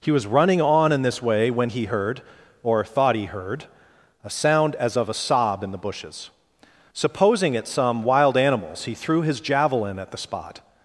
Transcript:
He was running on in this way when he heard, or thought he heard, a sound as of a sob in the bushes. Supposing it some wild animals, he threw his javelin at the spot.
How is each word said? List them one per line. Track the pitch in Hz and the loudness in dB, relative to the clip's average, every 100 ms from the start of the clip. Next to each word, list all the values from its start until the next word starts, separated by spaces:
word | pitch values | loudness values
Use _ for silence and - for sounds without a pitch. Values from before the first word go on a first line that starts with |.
He | - | 2
was | 147 | 0
running | 104 127 180 180 | 4 4 4 2
on | 143 156 156 | 4 4 4
in | 143 | 2
this | 127 - | 0 -2
way | 120 107 117 | 0 2 2
when | 120 120 | 0 -2
he | 113 104 | -4 -4
heard, | 107 98 131 - - - _ | -4 -4 -6 -14 -20 -20 _
or | 120 110 | -2 -2
thought | 101 - 135 110 | 0 0 2 0
he | |
heard, | 98 104 92 139 - _ _ _ _ _ | -4 -10 -10 -10 -12 _ _ _ _ _
a | 104 | -12
sound | - 151 156 156 143 | -2 2 2 2 0
as | 120 127 | -2 0
of | 110 | -2
a | |
sob | 107 - 135 110 95 | -4 0 2 2 -2
in | 98 | -6
the | 95 | -8
bushes. | 101 - 80 - - _ _ _ _ _ _ | -8 -8 -14 -18 -20 _ _ _ _ _ _
Supposing | - 151 - 196 226 175 | -4 -4 2 2 4 0
it | 120 104 | 0 -4
some | - 123 117 | 0 0 0
wild | 117 131 143 127 | 2 4 4 4
animals, | 139 123 80 85 | 2 0 -4 -10
he | - | -10
threw | 110 - 160 | -8 -2 0
his | 160 127 | 0 -4
javelin | - 139 151 131 101 95 | -2 0 2 0 -2 -6
at | 95 | -10
the | - | -12
spot. | - 98 80 - _ _ | -10 -10 -10 -18 _ _